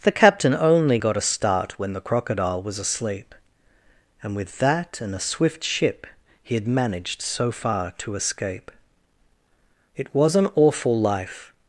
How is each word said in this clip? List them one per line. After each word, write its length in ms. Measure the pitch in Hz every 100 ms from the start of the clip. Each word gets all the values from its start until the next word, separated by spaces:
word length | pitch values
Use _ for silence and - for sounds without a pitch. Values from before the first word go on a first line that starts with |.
The 80 | 208
Captain 440 | - 202 196 139
only 420 | 131 160 165 156 120
got 220 | 110 104
a 40 |
start 560 | - - 107 92 92 -
when 140 | 98
the 80 | 95
crocodile 600 | - 123 - 101 92 92
was 180 | 101 101
asleep, 560 | 95 - 113 98 - - _ _ _ _ _ _ _ _
and 100 | 110
with 240 | 101 98 -
that 420 | 131 160 170 -
and 120 | 104
a 60 | 98
swift 420 | - - 160 -
ship 440 | - - 147 - - - _ _
he 120 | -
had 120 | 117 107
managed 560 | 131 120 90 87 -
so 300 | - - 120
far 400 | - 117 101 90 -
to 180 | - 98
escape. 560 | - - 101 95 - - _ _ _ _ _ _ _ _ _ _ _ -
It 180 | 135
was 220 | 139 156 190
an 120 | 196 -
awful 440 | 151 - 127 113
life! 540 | 104 98 95 - - _